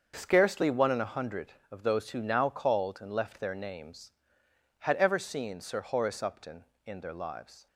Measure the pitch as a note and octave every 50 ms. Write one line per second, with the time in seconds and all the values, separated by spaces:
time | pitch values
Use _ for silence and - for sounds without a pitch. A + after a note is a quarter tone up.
0 | _ _ - - - - F#3 F3+ G3 G3+ - - E3+ D3+ B2+ B2 C3+ C3+ C3 A#2+
1 | A2 G2+ - C3+ C3 A#2 G2+ F#2 D#2 - - _ _ _ G#2 G2 G2+ A2+ G#2+ A2
2 | - - - B2 A2 G#2+ A2 A#2+ C3+ C#3+ - - - C3+ A#2 G2+ F#2+ F#2+ G2 -
3 | G2+ G2+ G#2 A2 A2 G#2+ - - A2 G2 F#2+ G2 G2+ G2 F#2 E2+ D2+ D2+ - -
4 | - - _ _ _ _ _ _ _ _ _ _ _ _ _ _ - D#3 C#3+ -
5 | F#3+ F#3+ F#3+ F3 - - - D3 B2 G#2+ F#2+ F2 - - - G#2+ G2 - - B2
6 | A#2 G#2+ - - A2 G2 - - - - D#2+ E2+ F2+ _ _ _ _ A2+ G2+ F#2
7 | E2+ E2+ E2 F2 F2+ E2 C#2 A1+ - - - - - _ _